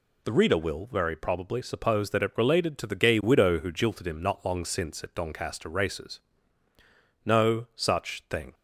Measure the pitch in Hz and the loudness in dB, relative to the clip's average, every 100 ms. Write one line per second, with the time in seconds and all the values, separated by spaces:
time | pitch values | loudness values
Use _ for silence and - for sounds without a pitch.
0 | _ _ - 120 214 90 80 76 107 101 | _ _ -2 2 4 2 0 -4 -4 -2
1 | 82 80 - 90 92 120 - - - 107 | -2 -4 -4 -6 -4 -8 -8 -4 0 0
2 | 101 101 101 - 117 170 165 143 110 98 | 0 -2 -2 0 2 2 0 -8 -8 2
3 | 117 113 101 131 95 85 90 80 113 - | 4 4 6 6 6 4 -2 -2 -2 -2
4 | 85 78 92 95 95 90 85 - 80 - | -8 -4 -2 -2 -4 -4 -4 -4 -6 -8
5 | - - 82 - 78 - - 85 98 - | -10 -8 -8 -6 -8 -8 -6 -2 -2 -4
6 | - - _ _ _ _ _ _ _ _ | -14 -18 _ _ _ _ _ _ _ _
7 | _ _ 107 110 110 113 117 - - 87 | _ _ 2 4 4 2 -4 -4 0 0
8 | - - _ 82 65 _ | -2 -14 _ -8 -8 _